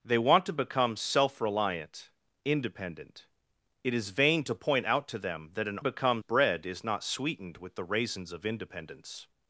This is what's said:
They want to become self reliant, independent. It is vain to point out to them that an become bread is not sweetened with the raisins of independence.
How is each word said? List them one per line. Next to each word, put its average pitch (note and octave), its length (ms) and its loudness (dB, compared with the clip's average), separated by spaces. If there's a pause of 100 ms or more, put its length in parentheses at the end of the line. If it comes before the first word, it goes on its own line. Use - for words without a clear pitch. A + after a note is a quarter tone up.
They A#2 140 2
want D3 300 6
to F#3+ 60 -6
become B2+ 440 2
self - 420 2
reliant, G2+ 680 0 (340)
independent. F#2+ 840 -4 (560)
It B2 100 0
is A2 160 -2
vain C#3+ 360 2
to - 100 -2
point C3 300 0
out C3 240 2
to A2+ 100 -6
them E2 340 -6
that G#2 140 -2
an G2+ 120 -4
become B2 420 0
bread G#2+ 480 0
is F2+ 180 -8
not G#2+ 200 -4
sweetened B2 540 -6
with - 180 -14
the G2 80 -6
raisins G2 480 -4
of E2+ 140 -10
independence. F2+ 840 -10 (220)